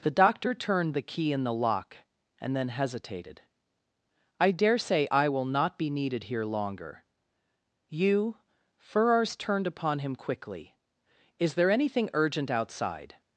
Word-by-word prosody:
The 155 - +1
doctor 210 - +5
turned 180 -9 0
the 145 - -1
key 160 -3 -2
in 135 -2 -1
the 120 -2 -1
lock 115 -1 -1 0.4
and 130 +2 -4
then 130 -1 -2
hesitated. 120 -8 -6 1.0
"I 180 +3 +6
dare 210 +5 +4
say 150 -10 +1
I 140 +2 +5
will 135 -2 0
not 140 +7 0
be 155 -4 -2
needed 135 -6 -3
here 115 -3 -4
longer?" 105 -3 -6 0.9
"You!" 200 +7 +1 0.4
Ferrars 230 +1 +2
turned 200 -3 -1
upon 155 -3 -2
him 140 -2 -5
quickly. - - -9 0.6
"Is 170 -2 0
there 175 +2 +5
anything 245 -2 +2
urgent 150 -3 0
outside?" 115 -3 -4
150 Hz, 145 wpm, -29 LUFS, 130-195 Hz, 1.0 s, I